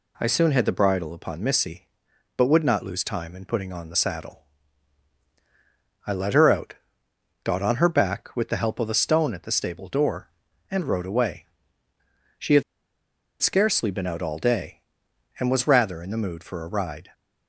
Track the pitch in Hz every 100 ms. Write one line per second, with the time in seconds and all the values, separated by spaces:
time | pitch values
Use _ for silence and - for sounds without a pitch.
0 | _ _ 117 - 165 135 107 90 98 95
1 | 80 82 - 80 113 135 - 82 _ _
2 | _ _ _ - 127 160 151 107 98 92
3 | - 95 82 92 95 107 95 90 82 82
4 | 101 82 - - _ _ _ _ _ _
5 | _ _ _ _ _ _ _ _ _ _
6 | - 95 98 131 156 90 - - _ _
7 | _ _ _ _ - 92 101 120 170 156
8 | 95 98 - - 113 107 113 107 110 110
9 | - 160 147 92 - - 92 85 90 139
10 | 143 87 - _ _ _ _ 190 143 90
11 | 90 110 110 78 _ _ _ _ _ _
12 | _ _ _ _ - 147 - _ _ _
13 | _ _ _ _ - 185 214 - 110 98
14 | 92 87 85 76 123 110 73 _ _ _
15 | _ _ _ - 127 127 - 131 107 85
16 | 90 113 101 82 - 90 82 104 87 76
17 | - _ _ _